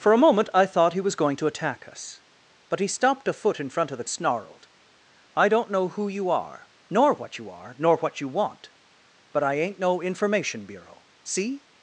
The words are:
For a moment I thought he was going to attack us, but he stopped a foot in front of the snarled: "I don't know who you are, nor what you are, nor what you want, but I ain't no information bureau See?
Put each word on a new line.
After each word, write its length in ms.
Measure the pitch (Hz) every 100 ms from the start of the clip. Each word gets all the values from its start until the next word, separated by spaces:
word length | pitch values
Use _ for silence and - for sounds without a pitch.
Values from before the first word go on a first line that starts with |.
For 120 | 208
a 40 | 226
moment 320 | 311 208 220
I 140 | 190
thought 300 | 190 180 170
he 80 | 175
was 140 | 190
going 200 | - 147
to 100 | 139
attack 400 | 151 - 156 120
us, 360 | - - - - _ _ _ _ _
but 100 | 170
he 80 | 196
stopped 400 | - 247 262 -
a 60 |
foot 260 | - 214 -
in 100 | 139
front 220 | - 160
of 60 | 127
the 80 | 113
snarled: 580 | - 165 120 92 - - _ _ _ _ _ _ -
"I 100 | 202
don't 240 | 220 208
know 160 | 196 180
who 220 | 196 208
you 200 | 196 185
are, 420 | 147 80 64 - _ _
nor 240 | 190 285
what 240 | 190 107 -
you 100 | 107
are, 280 | 87 98 123
nor 200 | 165 156
what 220 | 156 -
you 60 | 139
want, 440 | 156 202 - - _ _ _ _ _ _
but 140 | 147
I 100 | 139
ain't 240 | 143 175 185
no 240 | 185 180
information 640 | 180 185 208 208 - 117 98
bureau 380 | 98 - - _ _
See? 460 | - - 214 277 _ _